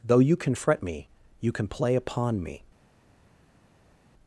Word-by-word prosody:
Though 120 +1 +6
you 140 +7 +7
can 140 -7 -1
fret 140 -4 +1
me, 80 -5 -8 0.3
you 115 +1 0
can 105 - -3
play 120 +6 0
upon 120 -5 -2
me." - - -12
120 Hz, 140 wpm, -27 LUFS, 105-125 Hz, 0.3 s, you